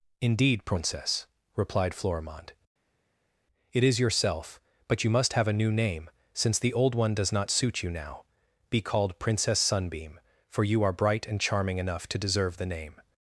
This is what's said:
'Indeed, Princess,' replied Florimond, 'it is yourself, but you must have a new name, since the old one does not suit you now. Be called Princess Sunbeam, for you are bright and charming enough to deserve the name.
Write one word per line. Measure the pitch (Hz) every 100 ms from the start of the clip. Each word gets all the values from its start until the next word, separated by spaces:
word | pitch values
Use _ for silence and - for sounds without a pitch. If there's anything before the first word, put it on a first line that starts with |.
| _ _
'Indeed, | 123 113 135 110
Princess,' | - 95 - 71 - - - _ _
replied | - 98 104 92
Florimond, | - 98 82 78 78 - - _ _ _ _ _ _ _ _ _ _ _
'it | 123
is | 131 117
yourself, | 120 - 104 80 - - _ _ -
but | 127
you | 113
must | 117 131
have | - 107
a |
new | 104 110
name, | 110 113 80 78 _ _
since | - 117 104
the | 123
old | 120 131
one | 117 110
does | 107 95
not | 104 101
suit | - 123 -
you | 90
now. | 82 73 69 _ _ _ _ _
Be | 120
called | - 107 101 -
Princess | - 107 - 107
Sunbeam, | - 101 90 80 80 78 _ _ _
for | -
you | 104 110
are | 101
bright | 90 104 110 -
and | 104
charming | - 101 95 92
enough | 92 85 -
to | 98
deserve | 98 95 92 90
the | 90
name. | 82 78 - _ _